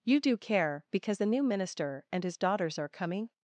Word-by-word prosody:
"You 265 +4 +6
do 270 -5 +3
care 160 -9 +1
because 200 +1 -1
the 205 - +1
new 240 +6 +3
minister 185 - -1
and 180 0 -1
his 180 -2 -4
daughters 185 -5 +1
are 145 -1 -4
coming?" 190 +7 -4
190 Hz, 205 wpm, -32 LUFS, 170-215 Hz, -, You